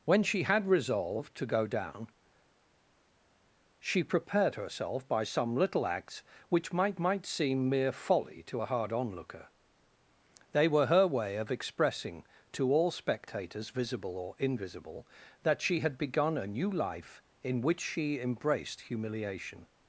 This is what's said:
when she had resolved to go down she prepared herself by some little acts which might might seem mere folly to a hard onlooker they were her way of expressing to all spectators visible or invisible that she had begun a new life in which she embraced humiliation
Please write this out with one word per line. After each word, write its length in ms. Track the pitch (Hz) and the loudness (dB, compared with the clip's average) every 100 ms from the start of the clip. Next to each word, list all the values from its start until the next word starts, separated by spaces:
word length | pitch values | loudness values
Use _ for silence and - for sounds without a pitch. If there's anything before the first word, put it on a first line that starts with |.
when 200 | - 202 | 6 4
she 200 | 196 202 | 6 0
had 220 | 139 208 | 2 2
resolved 680 | 190 180 123 107 87 110 - | 6 4 4 0 0 -4 -6
to 100 | - | -8
go 220 | 127 113 110 | 0 2 2
down 420 | 110 90 - 113 _ _ _ _ _ _ _ _ _ _ _ _ _ _ _ _ _ | 0 -4 -8 -14 _ _ _ _ _ _ _ _ _ _ _ _ _ _ _ _ _
she 240 | - 98 | -2 0
prepared 500 | - 85 - 202 185 | 2 0 2 2 2
herself 540 | - 95 - 87 123 - | 0 -8 -4 -4 -4 -2
by 160 | 110 | -2
some 320 | 110 - 117 120 | 0 0 0 2
little 300 | 190 170 101 | 2 2 0
acts 360 | 90 - - - - - | -2 -6 -16 -18 -20 0
which 240 | 175 - | 0 2
might 280 | 175 202 175 | 0 0 2
might 280 | 175 196 - | 0 0 -4
seem 420 | - 143 131 131 | -2 0 2 2
mere 240 | 135 131 | 2 0
folly 500 | - - 170 - - | -2 2 2 2 -12
to 180 | - 123 | -8 -4
a 80 | 107 | -2
hard 260 | 123 104 | -2 0
onlooker 560 | 113 120 90 78 87 - _ _ _ _ _ _ _ _ - _ | -2 -2 -6 -12 -16 -18 _ _ _ _ _ _ _ _ -20 _
they 180 | 147 160 | 4 4
were 160 | 151 | 4
her 220 | 127 180 190 | 6 6 6
way 300 | 131 104 101 | 2 0 -2
of 140 | 110 | -2
expressing 760 | 127 - - 147 - - 85 - - _ | -4 -6 0 0 0 -10 -10 -18 -20 _
to 180 | - 131 | -2 2
all 200 | 147 175 | 4 2
spectators 800 | - - 110 - 110 90 107 110 | 0 -4 -4 -4 -8 -8 -8 -6
visible 480 | 127 117 120 98 92 | -4 -4 -4 -6 -6
or 160 | 90 - | -8 -4
invisible 720 | 135 123 95 87 78 117 - - - - | -2 -2 -6 -10 -12 -14 -14 -20 -20 -4
that 220 | 160 147 | -2 0
she 160 | - 170 | 0 0
had 180 | 151 127 | 0 -2
begun 400 | 143 151 151 156 | -2 0 0 0
a 100 | 98 | -4
new 240 | 104 196 | -2 -2
life 520 | 185 98 85 - - _ _ | -2 -2 -4 -12 -20 _ _
in 220 | 127 127 | -4 0
which 180 | 131 175 | 0 0
she 400 | - - 151 143 | -2 -4 -2 -2
embraced 600 | 123 117 147 127 76 - | -2 -2 0 0 -2 -12
humiliation 840 | - 117 110 110 104 95 - - - _ | -6 -4 -4 -4 -4 -6 -10 -14 -20 _